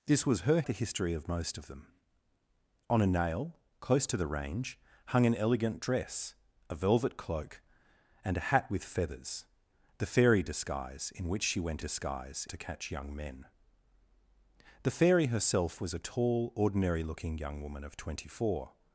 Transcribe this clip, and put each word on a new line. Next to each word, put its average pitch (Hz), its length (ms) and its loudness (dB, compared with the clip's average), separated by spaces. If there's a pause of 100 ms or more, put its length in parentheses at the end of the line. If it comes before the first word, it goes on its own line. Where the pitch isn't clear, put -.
This 147 180 4
was 113 160 4
her 151 260 4
the - 120 -4
history 95 340 -2
of 78 140 -4
most 85 320 -4
of 73 80 -14
them. 69 260 -16 (960)
On 117 120 6
a 101 60 8
nail, 90 500 0 (240)
close 135 260 2
to 120 100 -2
the 87 100 0
range, 73 520 -4 (280)
hung 123 200 4
an 117 80 4
elegant 110 460 0
dress, - 560 -4 (340)
a 87 60 -8
velvet 110 400 2
cloak, - 440 -6 (640)
and 92 140 -2
a - 120 -4
hat 131 220 2
with 95 140 -2
feathers 76 600 -6 (540)
the 101 80 -4
fairy 117 380 6
disguise 69 720 -6
in 90 100 -6
which 95 160 -2
she - 160 -2
went 80 240 -2
disguise 69 680 -6
to - 80 -12
catch - 360 -10
young 71 240 -8
men. 67 320 -10 (1400)
The 131 80 2
fairy 170 340 6
herself 101 560 0
was 87 100 -4
a 85 80 -6
tall, 120 540 0
ordinary 98 480 2
looking 80 380 -6
young 73 240 -6
woman 71 200 -8
of 73 140 -14
twenty - 300 -8
four. 87 480 -4 (180)